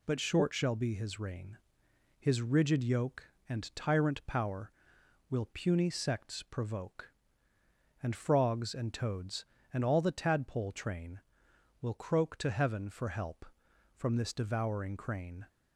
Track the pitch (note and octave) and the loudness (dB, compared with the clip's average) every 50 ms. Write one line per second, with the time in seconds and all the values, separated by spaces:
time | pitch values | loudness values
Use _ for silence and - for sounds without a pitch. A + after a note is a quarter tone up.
0 | _ - D3+ C3+ - - - E3+ - - - - C#3+ B2+ A#2 A2 B2 A#2 A2 F#2+ | _ -2 -2 -2 0 4 4 4 4 4 2 0 0 0 2 2 0 0 0 -2
1 | A2+ G#2 F#2 G2+ G#2+ F#2+ F2+ F2 F#2 F#2+ G#2+ - _ _ _ _ _ _ _ _ | -4 -6 -4 -6 -6 -6 -6 -8 -10 -14 -16 -18 _ _ _ _ _ _ _ _
2 | _ _ _ _ - D3 C3 A#2 A#2 A#2 C3 D#3 D#3+ C#3+ D#3 C#3 B2 A#2 B2 A#2+ | _ _ _ _ 2 2 2 2 2 4 4 4 6 6 4 2 4 2 2 2
3 | B2 C3 _ - - - _ _ _ - C3 A2 G#2 - _ - - D3+ D3+ D#3 | 2 0 _ -12 -20 -20 _ _ _ -6 -6 -4 -4 -6 _ -4 2 4 4 6
4 | D3+ D3+ C#3 - _ - - B2+ A2 G#2 F#2+ F#2+ F#2+ - _ _ _ _ _ _ | 6 4 2 -2 _ -2 -2 0 0 0 -4 -6 -8 -12 _ _ _ _ _ _
5 | _ _ _ _ _ _ C3+ B2 A2+ - _ - - F3+ F3 F3 F3 F3 - - | _ _ _ _ _ _ -2 -2 -2 -2 _ -2 2 2 4 4 4 2 0 -2
6 | - D3+ B2 - - - - - - _ - - A#2 G#2+ A2+ G2+ F#2 F2 _ - | 0 0 -2 -2 -4 -12 -12 -12 -12 _ -4 -4 -4 -2 -4 -6 -6 -8 _ -18
7 | - - _ _ _ _ _ _ _ _ _ _ _ _ _ _ _ _ _ _ | -18 -18 _ _ _ _ _ _ _ _ _ _ _ _ _ _ _ _ _ _
8 | - B2 A2 - - - D3+ C#3 C3 A#2 A2+ A#2 A#2 A2+ - B2+ A#2+ A2+ - - | -4 -4 -4 -2 2 4 4 6 6 4 2 0 -4 -6 -4 -4 -6 -6 -4 -2
9 | B2 A2 G2 F#2 F2+ F#2+ - - - _ _ _ _ _ - B2+ A#2+ A#2+ C#3+ E3 | -2 -2 -2 -4 -6 -8 -10 -12 -12 _ _ _ _ _ -2 0 2 4 4 4
10 | D#3+ F3+ C#3+ - - E3+ D#3+ D3+ C3 - - B2 G#2 G2 - - - A2+ F#2 E2 | 2 2 -2 0 0 2 2 2 0 -4 -4 -4 -4 -4 -6 -6 -6 -6 -6 -6
11 | E2 E2+ F2+ G2 _ _ _ _ _ _ _ _ _ _ _ _ - A#2+ A2 _ | -8 -10 -12 -14 _ _ _ _ _ _ _ _ _ _ _ _ -6 -6 -6 _
12 | - - E3 D#3+ D#3+ D#3+ - _ - C#3+ F#2+ A#2 C#3+ B2 A2 G2+ G2 G2+ - - | -4 0 2 2 2 0 -2 _ -2 -2 2 2 2 2 2 -2 -6 -6 -6 -6
13 | B2+ G#2+ E2 A2 F#2+ E2 E2 _ - - _ _ _ _ _ _ _ _ _ _ | -6 -4 -4 -4 -6 -6 -8 _ -20 -20 _ _ _ _ _ _ _ _ _ _
14 | - B2 A#2 A#2 A#2 - - - A2+ G#2 A#2 A2+ A2+ A2+ G#2+ G2+ G2 F#2+ G2 F#2+ | -2 0 2 2 0 -2 -4 -6 -4 -2 0 0 0 0 -2 -2 -2 -4 -6 -6
15 | - - A2 F#2+ F2+ F2 F2 F2+ G2 _ _ _ _ _ _ | -4 -6 -6 -4 -6 -10 -12 -12 -14 _ _ _ _ _ _